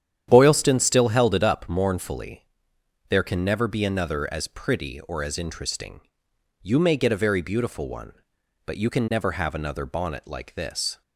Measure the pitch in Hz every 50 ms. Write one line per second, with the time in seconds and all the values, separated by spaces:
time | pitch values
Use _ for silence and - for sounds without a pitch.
0 | _ _ _ _ _ - 123 123 135 147 147 - - 147 131 123 - - - 127
1 | 120 120 107 127 123 110 101 90 101 107 82 - - - 85 90 95 98 92 90
2 | - - 73 62 - - 113 - _ _ _ _ _ _ _ _ _ _ _ _
3 | _ _ 101 95 92 - 101 90 90 98 107 104 120 107 104 107 104 98 98 95
4 | 87 73 76 73 73 - - 80 - - _ - - - 127 - 71 69 62 71
5 | - - 85 78 73 73 73 - 85 82 - - - - - - 50 50 50 50
6 | _ _ _ _ _ _ _ _ _ _ _ _ - 87 113 147 175 175 156 127
7 | 139 117 110 92 110 107 101 92 80 85 98 117 120 117 - - 73 64 60 58
8 | 57 52 - _ _ _ _ _ _ _ _ _ _ - - 101 104 117 - 135
9 | 117 110 113 110 90 95 85 95 85 76 73 78 76 73 71 73 71 65 - 85
10 | 90 85 73 62 _ - 71 62 64 - _ 95 82 57 - - - - - _
11 | _ _ _